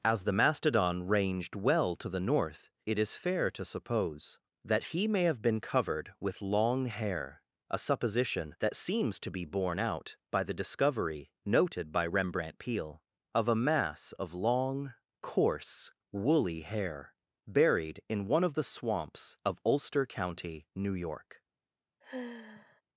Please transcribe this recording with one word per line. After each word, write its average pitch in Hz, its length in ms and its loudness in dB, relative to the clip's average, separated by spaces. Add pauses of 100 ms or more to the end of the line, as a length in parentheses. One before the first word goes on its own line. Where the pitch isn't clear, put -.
As 113 200 2
the 98 80 2
mastodon 98 760 2
ranged 95 480 2
well 107 420 2
to - 120 -6
the 90 100 -2
north 95 520 0 (160)
it 107 100 0
is - 260 -2
fair 175 280 0
to - 120 -8
suppose 92 760 -2 (260)
that 107 200 0
he 190 220 -2
may 202 160 2
have 143 200 0
been 110 180 2
covered 85 580 -2
with 98 220 -4
long 110 460 2
hair, 98 560 -4 (260)
a 98 80 0
supposition 107 800 0
that - 180 0
seems 185 440 -2
to - 100 -6
be 90 160 -4
borne 90 320 0
out 98 400 -2 (140)
by 98 120 2
the 90 120 -4
discovery, 92 760 -2 (140)
noted 104 460 2
by 85 160 2
Rembrandt 87 520 0
Peale, 80 440 -6 (320)
of 113 120 2
a 117 100 4
mass 117 600 0
of 87 140 -6
long, 127 600 -2 (260)
coarse, - 720 0 (200)
woolly 101 500 2
hair 85 520 -4 (320)
buried 104 640 2
in 101 200 -2
one 156 160 4
of 160 100 0
the 151 100 -2
swamps - 800 -4
of 90 220 -2
Ulster 135 400 2
County, 87 680 -6
New 98 200 -2
York. 85 480 -8 (1500)